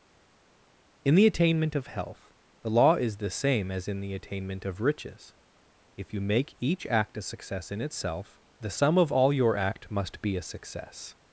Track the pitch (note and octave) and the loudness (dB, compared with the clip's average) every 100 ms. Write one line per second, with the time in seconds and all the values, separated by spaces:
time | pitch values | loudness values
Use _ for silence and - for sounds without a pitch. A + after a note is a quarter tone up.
0 | _ _ _ _ _ _ _ _ _ _ | _ _ _ _ _ _ _ _ _ _
1 | C#3 E3+ A3 - E3+ D#3+ D#3 D3 C3 G2+ | 4 6 6 6 2 4 0 -2 -4 -8
2 | F2+ - _ _ _ _ A2+ A2+ C#3+ F3 | -8 -12 _ _ _ _ 0 6 6 4
3 | A#2+ G#2 G2+ - C#3 B2 F#2+ F#2 F#2+ G2 | 0 -2 -6 -2 0 0 0 -4 -4 -6
4 | G2 F#2+ - G2 F#2+ F#2+ G2 F#2 B2 D3 | -6 -8 -6 -8 -6 -6 -6 -2 -2 -2
5 | - - - _ _ _ _ _ _ - | -10 -14 -20 _ _ _ _ _ _ -14
6 | F#2+ G2+ G2+ G#2+ C#3 - B2 F3+ - A#2 | -8 -4 0 0 0 -4 -4 -2 0 -2
7 | G#2 A2 - A2+ - F#2+ - G2+ D3 - | -2 -6 -10 -12 -8 -10 -6 -6 -6 -6
8 | F2+ E2 - _ _ _ G#2+ - C#3+ F3+ | -6 -6 -10 _ _ _ -8 0 4 4
9 | D#3 C3+ C3+ C#3+ A#2+ A2 G2 - - G2+ | 4 4 2 4 2 2 -2 -4 -4 -4
10 | F#2+ - G#2 F#2 - - - - - - | -4 -4 -2 -2 -6 -14 -12 -12 -12 -16
11 | - - _ | -18 -20 _